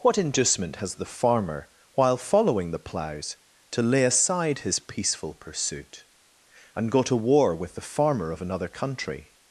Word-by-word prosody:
What 245 -3 +4
inducement 130 - +2
has - - -6
the - - -8
farmer, 105 - -1 0.2
while 130 -2 +4
following 125 - +2
the 80 - -5
ploughs, 75 -1 -8 0.3
to 120 - -1
lay 130 +3 +4
aside 145 +4 +4
his 95 -3 0
peaceful - - -3
pursuit, - - -6 0.7
and 110 +1 -3
go 130 -1 +4
to 130 +1 +1
war 125 - +4
with - - -9
the - - -10
farmer 145 - 0
of 80 - -9
another 90 0 -5
country? 135 +7 -7
125 Hz, 160 wpm, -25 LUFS, 95-135 Hz, 0.7 s, What